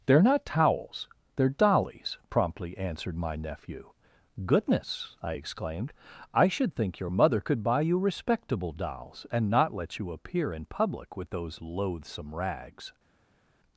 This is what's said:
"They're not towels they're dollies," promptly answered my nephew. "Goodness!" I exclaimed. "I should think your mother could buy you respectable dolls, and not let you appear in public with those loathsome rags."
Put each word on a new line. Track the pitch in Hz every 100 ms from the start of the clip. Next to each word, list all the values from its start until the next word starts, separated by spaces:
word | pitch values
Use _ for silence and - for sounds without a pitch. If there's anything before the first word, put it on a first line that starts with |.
| -
"They're | 143
not | 214 285 -
towels | 160 151 73 - - - _ _
they're | - 131
dollies," | 135 208 165 92 - - - _
promptly | - 87 - 87
answered | 95 95 80 95
my | 82 82
nephew. | 78 78 73 - 69 - _ _ _ _ - 92
"Goodness!" | 165 - 202 - - - -
I | 82
exclaimed. | 80 - - 85 82 131 - - - -
"I | 117 185
should | - 247
think | - 98 -
your | 90
mother | 92 147 110
could | - 131
buy | 110 127
you | 165 180
respectable | 196 - - 233 - 107 85
dolls, | 78 85 65 62 - -
and | 120 107
not | 117 160
let | 107 85 -
you | 90
appear | 80 - 175 135
in | 80 80
public | - 214 92 - -
with | 87
those | 90 85 -
loathsome | 82 87 98 85 - - 73
rags." | 80 92 69 64 - - _ _ _ _ _ _ _ _